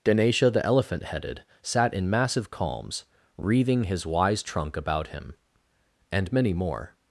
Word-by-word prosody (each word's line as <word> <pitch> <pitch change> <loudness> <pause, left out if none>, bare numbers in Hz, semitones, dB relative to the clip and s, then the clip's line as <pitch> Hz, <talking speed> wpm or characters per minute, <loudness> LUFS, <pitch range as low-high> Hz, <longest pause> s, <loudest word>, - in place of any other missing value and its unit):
Ganesha 115 +4 +5
the 120 - +1
Elephant 125 +4 +2
Headed, - - -8 0.2
sat 120 0 +2
in 95 -1 -2
massive 120 -1 +1
calms, - - -6 0.3
wreathing 125 +7 +3
his 95 -4 -3
wise 95 +6 +2
trunk 75 -3 -5
about - - -3
him. - - -13 0.8
And 95 0 -1
many 125 -7 +3
more. 90 -2 -5
105 Hz, 145 wpm, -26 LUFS, 95-125 Hz, 0.8 s, Ganesha